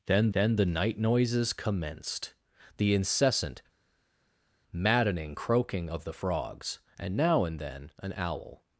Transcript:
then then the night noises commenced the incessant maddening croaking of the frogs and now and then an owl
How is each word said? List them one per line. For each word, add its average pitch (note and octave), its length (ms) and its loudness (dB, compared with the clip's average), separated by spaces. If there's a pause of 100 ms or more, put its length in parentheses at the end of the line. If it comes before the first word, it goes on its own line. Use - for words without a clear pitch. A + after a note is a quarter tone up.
then G#2+ 260 4
then G#2+ 240 2
the G2+ 100 4
night F2 320 0
noises A#2 540 2
commenced D#2 840 -6 (440)
the G2+ 180 4
incessant F#2+ 680 0 (1120)
maddening F#2 640 2
croaking G#2 560 0
of E2 120 -6
the D#2+ 120 -8
frogs D#2 640 -4 (180)
and F#2+ 180 -4
now D3 300 2
and E2 140 -4
then C#2 400 -10
an F#2+ 140 -6
owl - 520 -6 (160)